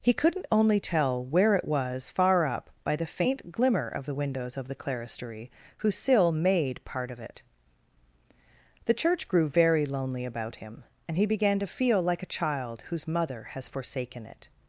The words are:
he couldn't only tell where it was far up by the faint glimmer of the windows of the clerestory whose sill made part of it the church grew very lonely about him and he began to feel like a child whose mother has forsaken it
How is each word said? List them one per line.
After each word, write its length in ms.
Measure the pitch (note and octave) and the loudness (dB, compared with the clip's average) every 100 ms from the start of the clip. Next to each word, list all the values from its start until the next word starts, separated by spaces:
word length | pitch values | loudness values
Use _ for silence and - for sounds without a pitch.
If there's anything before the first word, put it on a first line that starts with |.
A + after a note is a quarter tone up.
he 120 | - | 2
couldn't 320 | A#3+ E4 F4 - | 4 2 0 0
only 280 | G#3+ A3 G#3 | 2 4 2
tell 440 | - E3 C#3 B2 | 2 2 2 0
where 320 | B2+ E3 G#3+ | 0 2 4
it 100 | G3+ | 2
was 440 | - D3 B2+ B2+ - | 2 -2 0 -2 -2
far 360 | - F#3 F#3 | 2 2 4
up 240 | D3 B2 - - | 2 -2 -8 -8
by 120 | - | -4
the 100 | D3+ | -2
faint 460 | E3 - B3+ C#4 - | -4 -2 -2 -2 -6
glimmer 360 | E3+ B3+ G3 A#2 | 0 2 2 -2
of 180 | - | -6
the 80 | C3 | -4
windows 440 | C#3 C#3+ C3 B2 C3+ | -4 -2 -4 -4 -6
of 100 | C3 | -6
the 80 | |
clerestory 760 | C3+ - B2 A#2 - A#2+ A2 A#2+ - - _ | -6 -4 -4 -6 -8 -8 -10 -14 -18 -20 _
whose 200 | G#3+ - | 0 2
sill 340 | - A#3+ E3+ | 4 6 6
made 520 | D#3 F3 F#3+ C3+ B2 | 4 2 2 0 -4
part 260 | - C3+ B2 | -8 -8 -6
of 80 | B2 | -8
it 240 | A#2 - _ _ _ _ _ _ _ _ _ _ _ _ _ _ | -12 -14 _ _ _ _ _ _ _ _ _ _ _ _ _ _
the 80 | - | -2
church 340 | A3+ E4 F4 - | 2 2 0 0
grew 200 | F3 D#3 | 2 2
very 380 | E3+ E3 D#3+ | 4 4 4
lonely 400 | C#3+ C#3 C3 B2+ | 0 -2 -4 -4
about 320 | B2 A#2 A2+ - | -6 -6 -8 -8
him 260 | G#2+ A2 - _ - | -14 -14 -20 _ -4
and 100 | D#3+ | 0
he 80 | |
began 340 | G3+ G3+ G#3 G3+ | 0 2 2 0
to 80 | G3 | -2
feel 340 | - B3+ G#3 | -2 2 2
like 220 | F3 F3 | 2 -2
a 40 | - | -4
child 580 | - E3 C#3 B2 A#2 - | -2 -2 -2 -4 -8 -6
whose 180 | E3 - | -6 -2
mother 400 | E3+ D#3+ A#2+ A2 | -2 -2 -4 -8
has 160 | C3+ - | -10 -6
forsaken 580 | C3+ - C3+ B2 A#2+ G#2 | -6 -4 -4 -6 -8 -14
it 240 | F#2 - _ | -16 -20 _